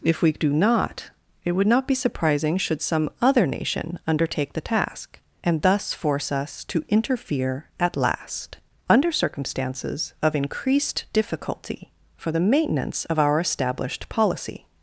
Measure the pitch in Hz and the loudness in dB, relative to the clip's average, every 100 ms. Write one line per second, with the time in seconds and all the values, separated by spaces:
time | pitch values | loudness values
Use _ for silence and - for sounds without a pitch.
0 | 165 160 160 151 147 147 208 233 - - | 0 2 2 2 0 2 2 2 0 -6
1 | - _ _ _ 175 175 202 240 262 262 | -18 _ _ _ -4 0 4 2 2 0
2 | 240 - 160 147 156 185 - 151 - 160 | 0 2 2 2 2 0 -2 -2 0 0
3 | 156 _ 247 269 156 - - - - 170 | 0 _ 4 4 2 -2 -4 -4 -4 -6
4 | - 156 165 - 143 - - - - - | -2 0 0 0 -4 -4 -2 -2 -2 -6
5 | - - _ _ 175 160 185 202 - - | -18 -20 _ _ 0 2 4 2 -2 -4
6 | 151 143 - 139 143 - - 170 - 214 | 0 0 -2 -4 -4 -10 -4 -4 2 0
7 | 226 254 - 139 131 131 - - 175 156 | 2 -4 -2 -2 -2 -4 -10 -4 -2 0
8 | 127 - - - - - _ _ - 220 | 0 -2 -8 -12 -12 -18 _ _ 4 4
9 | 330 - 160 - 143 - 131 131 135 143 | 4 0 -2 -2 -6 -4 -4 -4 -6 -6
10 | - _ 156 151 139 - 262 277 - - | -8 _ 0 2 -2 -2 0 0 0 -6
11 | - 214 - - - - - - - _ | -2 -2 -2 -6 -6 -8 -8 -10 -10 _
12 | _ _ 165 160 185 285 320 147 - - | _ _ -4 0 2 2 2 0 -2 -6
13 | - 156 147 151 - - 127 127 135 - | -2 2 4 2 0 -2 -2 -2 -4 -6
14 | - - 214 - - - _ _ | -6 0 2 0 -8 -12 _ _